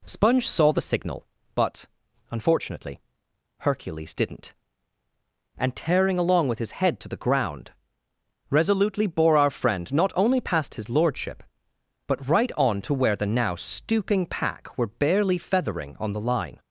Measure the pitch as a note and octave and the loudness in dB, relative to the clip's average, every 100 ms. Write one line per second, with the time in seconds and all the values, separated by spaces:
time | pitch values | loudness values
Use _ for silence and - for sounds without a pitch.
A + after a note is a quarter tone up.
0 | - - A3 B3+ - - D3+ D3 - - | -8 2 2 2 0 2 2 2 -2 -2
1 | F2 B1+ _ _ _ - A2+ - - _ | -4 -10 _ _ _ -2 -2 -2 -18 _
2 | _ _ _ A#2 E3 E3 - E2 D2 C#2 | _ _ _ -2 2 2 0 -8 -8 -12
3 | _ _ _ _ _ _ D3 C3+ - D#2+ | _ _ _ _ _ _ -2 -2 -6 -8
4 | D#2+ - A2+ D2 - _ _ _ _ _ | -6 -4 -4 -4 -14 _ _ _ _ _
5 | _ _ _ _ _ - C3 - - F3+ | _ _ _ _ _ -4 -4 -4 0 2
6 | F#3+ F3+ F3 F3+ C#3 A2+ A2+ - F#3+ A#2 | 2 0 2 2 2 -2 -4 0 0 0
7 | - - B2 C#3 G2+ D2 A#1+ _ _ _ | -8 -4 0 0 0 -6 -14 _ _ _
8 | _ _ _ _ _ C#3+ E3 G3 G#3 G3+ | _ _ _ _ _ 2 2 2 2 2
9 | G3+ D#3+ D#3+ D3+ C#3+ - A#2+ F#2+ E2+ C#3+ | -2 2 4 6 4 2 0 0 0 0
10 | F#3+ - A3 B3+ - E3 C#3+ - A2 B2+ | 2 2 2 2 0 -2 -2 -8 -2 0
11 | E3 - - C2 - _ _ _ _ _ | 0 -2 -10 -10 -18 _ _ _ _ _
12 | - C3+ C3 F3+ B3 - C3 G2+ F#2+ C#3 | -6 -4 2 2 2 0 0 0 -2 0
13 | B2 G#2 G2+ A#2+ G#2+ F2+ - - - A3 | 2 2 0 0 0 -4 -6 -8 -2 -2
14 | - G3 F3 - A#2 E2 - - A2+ _ | 2 0 0 -2 -4 -6 -12 -4 -4 _
15 | C#3+ G3 G3 F3+ - F#3 C3+ E2 C#2+ - | 0 2 2 -2 0 0 0 -4 -6 -6
16 | G#2+ G#2 A2+ B2 E2 - _ | -4 -2 -2 -2 -4 -10 _